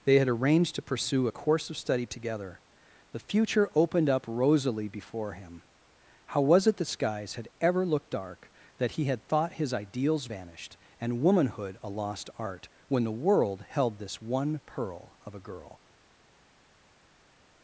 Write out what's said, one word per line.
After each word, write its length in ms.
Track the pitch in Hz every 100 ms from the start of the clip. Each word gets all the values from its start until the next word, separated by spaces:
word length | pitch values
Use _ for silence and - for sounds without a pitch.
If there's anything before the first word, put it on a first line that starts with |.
They 140 | - 135
had 80 | 131
arranged 480 | 117 135 160 170
to 60 | -
pursue 460 | - 123 - 135
a 60 | 123
course 380 | - - 160 -
of 80 | 156
study 280 | - 127
together. 560 | 120 117 113 110 95 85 _ _ _ - _
The 80 | -
future 500 | - 208 220 214 202
opened 340 | 151 165 180 151
up 160 | 131 -
rosily 600 | 117 135 151 131 110 107
before 460 | 104 - 117 107
him. 300 | 95 87 85 _ _ _ _ _ _ -
How 140 | -
was 260 | 139 180 208
it 100 | 214
the 80 |
skies 500 | 160 - 120 107 104
had 140 | - 107 _
ever 260 | 170 180
looked 260 | 185 147 _
dark, 400 | 113 92 87 - _ - _
that 160 | 120
he 120 | -
had 220 | 139 123 -
thought 260 | 156 165
his 200 | - 143
ideals 540 | 117 104 123 139 156
vanished, 520 | 123 98 90 82 - - - _
and 220 | 120 120
womanhood 560 | 156 202 131 - 98 95
a 60 | 104
lost 400 | 101 104 104 - -
art 320 | 110 90 - _ _
when 160 | 131
the 80 | 113
world 520 | 110 160 196 107 95 -
held 300 | 147 123 104
this 220 | 101 -
one 400 | 110 127 143 151 -
pearl 500 | - 107 87 - -
of 100 | -
a 60 | 98
girl? 400 | 101 90 76 - _ _ _ _ _ _ _ _ _ _ _ _ _ _ _ _ _ _